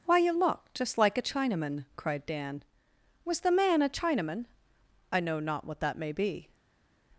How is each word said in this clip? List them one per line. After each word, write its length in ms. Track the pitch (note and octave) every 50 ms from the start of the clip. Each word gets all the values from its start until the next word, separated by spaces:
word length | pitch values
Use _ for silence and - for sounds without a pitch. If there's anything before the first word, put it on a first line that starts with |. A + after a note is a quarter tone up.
| _
'Why, 140 | - F4 F4
you 140 | F4 F4 E4
look 400 | E4+ F#4 E4 - - _ _ _
just 240 | - B3+ - -
like 220 | - A3 G3+ G3+ B3
a 40 |
Chinaman!' 640 | B3 - - C#4 C4+ B3+ G3 E3 D#3 C#3+ C#3+ D3 C3+ _ _ -
cried 260 | - D#3+ D3 C#3+ -
Dan. 380 | - D#3+ D3 C#3+ C#3 C#3 C#3+ - _ _ _ _ _ _ _ _ _ _ _ _
'Was 140 | E4+ F4 -
the 120 | - F4+
man 300 | F4 F#4 G4 F#4+ E4+ D4+
a 80 | C#4+ C#4
Chinaman?' 560 | - - - E4+ D#4 A3+ E3 D#3 D#3+ A3+ A#3+ _ _ _ _ _ _ _ _ _ _ _ _ _
'I 80 | - F3+
know 200 | E3+ E3 D#3+ D#3
not 260 | D3+ D#3 D3+ C#3+ -
what 140 | - D3+ -
that 160 | - D3 - -
may 140 | D#3+ D3+
be. 360 | D3+ E3+ G3+ G#3 D3+ - - _ _ _ _ _ _ _ _ _ _ _ _ _ -